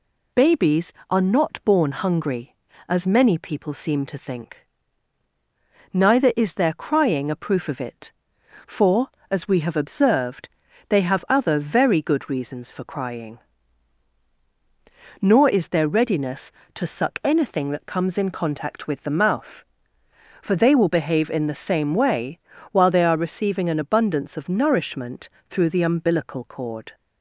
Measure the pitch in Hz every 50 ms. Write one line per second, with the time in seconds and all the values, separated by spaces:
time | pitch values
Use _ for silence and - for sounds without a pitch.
0 | _ _ _ _ _ _ _ 247 262 320 339 - 190 151 147 160 170 - _ -
1 | - _ 185 190 190 185 208 269 311 - - - _ - 202 180 160 139 135 -
2 | - 185 175 165 - 156 127 120 120 _ _ _ _ _ _ - - - 180 180
3 | - 185 196 233 262 240 170 160 - - 156 139 - 151 143 - - 175 147 143
4 | 139 135 - - - - 127 120 113 _ - - _ _ _ _ _ _ _ _
5 | _ _ _ _ _ _ _ _ _ _ _ _ _ _ _ _ - _ - 180
6 | 190 196 233 247 269 254 - - 226 185 - - 180 160 156 - - - 302 311
7 | 302 247 165 139 139 147 151 _ - - 202 185 - - 135 - 131 - _ _
8 | - - _ _ _ _ _ _ _ _ - - - - - - 208 185 185 226
9 | 262 - _ _ _ _ 196 175 - - 196 175 147 170 151 156 147 - - -
10 | 285 262 180 135 123 123 127 - - - _ _ _ _ _ _ _ _ 208 202
11 | 185 175 190 190 - - 262 277 - 170 151 147 147 147 151 240 269 262 202 160
12 | - - 151 135 - - 139 131 123 - 123 123 120 - - - 117 - - 147
13 | 131 123 120 117 117 110 117 120 _ _ _ _ _ _ _ _ _ _ _ _
14 | _ _ _ _ _ _ _ _ _ _ _ _ _ _ _ _ _ - _ _
15 | - - - - - 190 214 254 294 269 - 196 165 - - 165 156 151 160 220
16 | 240 240 202 147 135 127 135 - - - _ _ _ _ _ - 147 - - -
17 | 165 - _ - - 262 311 330 294 - - 156 143 143 143 - _ - - 185
18 | 180 185 180 202 196 190 175 - 175 151 151 - - - - - - - 143 -
19 | - 147 147 170 208 214 151 - - - - - - _ _ _ _ _ _ _
20 | _ _ _ _ _ - - - - - 202 165 226 254 294 262 214 160 - 170
21 | 139 151 170 156 156 156 - 147 151 147 143 - - - 185 156 151 147 156 202
22 | 269 269 185 120 117 131 170 _ _ _ - - - - - 190 180 185 175 180
23 | 170 170 165 156 170 165 - - 214 202 196 - 180 170 156 151 151 _ 214 226
24 | 226 208 165 143 139 - - 156 - - 180 208 277 311 277 175 - - - 147
25 | 123 120 131 - - - _ _ _ _ - 196 175 160 165 180 170 165 170 165
26 | - 170 170 156 - - - 131 120 _ - - 127 117 113 110 110 - - _
27 | _ _ _ _